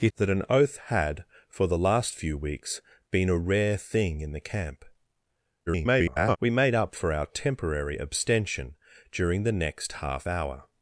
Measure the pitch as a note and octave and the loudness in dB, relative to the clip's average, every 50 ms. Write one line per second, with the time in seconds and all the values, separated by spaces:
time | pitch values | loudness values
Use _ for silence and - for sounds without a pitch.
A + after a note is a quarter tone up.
0 | A2+ A2 _ - G#2 G2 G2 F#2+ - - B2 C3+ D3 C#3 - - - - A#2+ G2 | 2 0 _ 2 2 2 2 0 2 2 4 4 4 4 0 -12 -8 -2 0 0
1 | D#2 D2+ D2+ - - _ _ - _ _ - - G2 E2+ F2+ E2+ F2 F#2+ G#2+ A#2+ | 0 0 -2 -6 -10 _ _ -20 _ _ 0 0 2 2 4 2 4 4 4 2
2 | A#2+ - - - - D#2 D2+ C#2+ D2 D2+ D2 - - - - - _ _ - _ | 0 -2 -8 -4 -4 -4 -4 -4 -4 -6 -6 -6 -8 -10 -12 -12 _ _ -20 _
3 | _ _ - F#2 F#2 F2+ F2+ E2+ E2+ F2+ G2 G#2 G#2 G#2 G#2 F#2+ - - - A2+ | _ _ 0 2 4 4 2 2 2 2 2 2 2 2 0 -2 -4 -2 0 0
4 | G#2+ F2 D#2 D2+ D#2 D2+ D2 D2+ _ - - G#2 F2+ D2+ C#2+ _ - - _ _ | 0 0 -2 -4 -6 -8 -8 -10 _ -6 -6 -4 -6 -6 -10 _ -20 -20 _ _
5 | _ _ _ _ _ _ _ _ _ _ _ _ _ E2+ E2+ E2+ D#2 A#2+ B2+ C3 | _ _ _ _ _ _ _ _ _ _ _ _ _ -2 -2 0 2 2 4 4
6 | A2 G#2+ - - F#2+ A#2+ G#2+ - A#2+ A#2+ A#2 B2+ C3+ C3+ A2+ A2+ G2+ F#2+ - - | 4 2 2 2 2 2 2 2 2 0 2 4 2 4 4 2 0 -2 -4 -4
7 | - E2+ D2+ D2 D2 - _ - - C#3+ C3+ - - E2 D2+ C#2+ C#2+ C#2+ D2 - | -2 0 0 0 -2 -4 _ -4 -4 -4 -4 -2 -2 -2 -2 -2 -2 -4 -4 -6
8 | C2 D2 - - - - A#2 A2+ G#2 - - - C2+ B1+ C#2 _ _ _ - - | -6 -6 -6 -4 0 2 2 2 0 -2 -6 -8 -8 -10 -14 _ _ _ -20 -20
9 | _ _ - - F2+ E2+ F2 G2 G#2 A#2 G#2+ F#2+ E2 D2+ - - - - - - | _ _ -4 -2 0 0 2 2 0 0 0 0 -2 -2 -4 -6 -10 -10 -8 -6
10 | - C#2+ C2+ C#2 - F2 F2 F2 D#2 C#2 C2 C2 - _ _ _ | -6 -4 -4 -4 -4 -4 -4 -2 -4 -4 -6 -10 -14 _ _ _